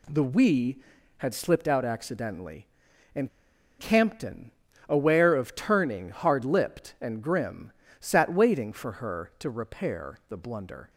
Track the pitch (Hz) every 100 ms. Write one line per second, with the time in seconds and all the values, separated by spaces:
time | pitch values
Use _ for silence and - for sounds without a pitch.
0 | - 147 135 165 262 135 120 - - _
1 | _ _ 135 - - 165 160 135 123 113
2 | - 113 113 87 87 80 - _ _ _
3 | _ 143 139 _ _ _ _ _ - 226
4 | 226 - 104 - 117 _ _ _ - 147
5 | 151 160 175 147 123 - - 208 160 101
6 | 90 95 170 139 127 180 127 - - -
7 | 127 110 143 180 104 85 - _ _ _
8 | - 185 165 175 240 160 107 - 127 101
9 | 117 85 87 _ 147 117 113 - 180 87
10 | 69 - _ 98 110 110 92 - -